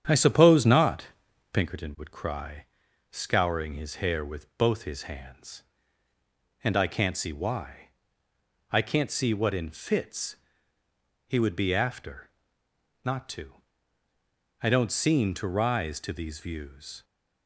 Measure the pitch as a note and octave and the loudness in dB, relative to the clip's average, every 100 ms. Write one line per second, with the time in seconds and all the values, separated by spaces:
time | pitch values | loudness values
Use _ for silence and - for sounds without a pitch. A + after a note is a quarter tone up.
0 | - D3+ C#3+ A2+ E3+ D#3+ A2 C3+ D3 D2 | 2 4 6 8 10 10 8 6 4 -2
1 | - _ _ _ _ - E2 D#2+ D#2+ D2+ | -14 _ _ _ _ -2 -2 -4 -10 -10
2 | D#2 - E2 D2 C#2+ D2 - _ _ _ | -14 -8 -6 -6 -10 -14 -18 _ _ _
3 | _ - - G#2+ F2 E2+ D#2 D2+ D2+ - | _ -14 0 2 2 0 -4 -8 -10 -4
4 | F#2 D#2+ D2 D2+ - _ A#2 G#2+ - C#2 | -4 -2 -6 -10 -14 _ 0 0 -6 -10
5 | - C#2 C2 B1+ - - _ _ _ _ | -10 -12 -14 -18 -20 -20 _ _ _ _
6 | _ _ _ _ _ _ A#2 G2+ F#2 - | _ _ _ _ _ _ 0 0 0 0
7 | G2 F2+ E2+ D2 F#2+ A#2+ C#2+ - - _ | -2 -2 -8 -6 -4 -6 -10 -18 -20 _
8 | _ _ _ _ _ _ _ G#2+ A2+ D3+ | _ _ _ _ _ _ _ -2 0 -2
9 | C3 - B2 G2+ G#2+ F#2+ E2 - - G#3 | -2 -2 0 2 0 0 -6 -10 -2 -2
10 | - - - - _ _ _ _ _ _ | -2 -12 -12 -14 _ _ _ _ _ _
11 | _ _ _ B2+ A2 F2+ G2 F#2 B2 - | _ _ _ 0 0 0 0 0 -2 -6
12 | D#2 C#2+ - _ _ _ _ _ _ _ | -16 -16 -20 _ _ _ _ _ _ _
13 | B2+ C3 - - C#2+ - _ _ _ _ | -8 -8 -10 -14 -14 -20 _ _ _ _
14 | _ _ _ _ _ _ A2+ B2+ A2+ - | _ _ _ _ _ _ 2 2 2 0
15 | D#3 D#3 G2+ F2 G2 F#2+ A#2 A#2+ D#2 D2 | 2 2 2 -2 -2 0 0 0 -2 -6
16 | - - D#2+ D2+ F2 D#2+ C#2+ C#2 - - | -8 -6 -8 -8 -8 -8 -10 -16 -18 -18
17 | _ _ _ _ | _ _ _ _